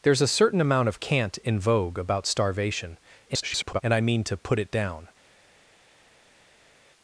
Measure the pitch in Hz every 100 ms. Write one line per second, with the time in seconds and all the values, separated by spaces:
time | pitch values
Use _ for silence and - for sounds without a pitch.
0 | 147 135 139 - 226 196 147 131 117 -
1 | - 143 104 - 127 107 101 113 90 90
2 | 90 98 - - 101 95 104 - 87 82
3 | - - _ - - - - 101 117 113
4 | 113 117 107 98 - 110 98 110 101 80
5 | 85 _ _ _ _ _ _ _ _ _
6 | _ _ _ _ _ _ _ _ _ _